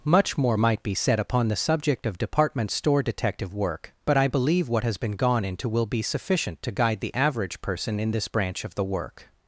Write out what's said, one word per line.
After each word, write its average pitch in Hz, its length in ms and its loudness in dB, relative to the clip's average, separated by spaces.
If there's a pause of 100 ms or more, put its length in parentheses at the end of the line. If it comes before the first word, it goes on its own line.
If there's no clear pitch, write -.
Much 175 300 4
more 123 220 2
might 113 240 2
be 98 140 -4
said 110 240 2
upon 117 280 0
the 107 80 0
subject 147 520 0
of 95 100 -4
department 123 540 0
store 143 320 2
detective 104 500 -2
work, 95 400 -4 (100)
but 143 140 2
I 135 100 4
believe 143 400 2
what 117 160 0
has 113 140 -2
been 104 180 -4
gone 120 300 2
into 95 240 -4
will 113 160 0
be 110 160 -2
sufficient - 640 -2
to 120 80 -4
guide 110 300 0
the - 120 -6
average 127 480 -2
person 104 380 -2
in 110 100 0
this 107 180 -2
branch 95 380 -2
of - 140 -8
the 98 80 0
work. 95 440 -6 (200)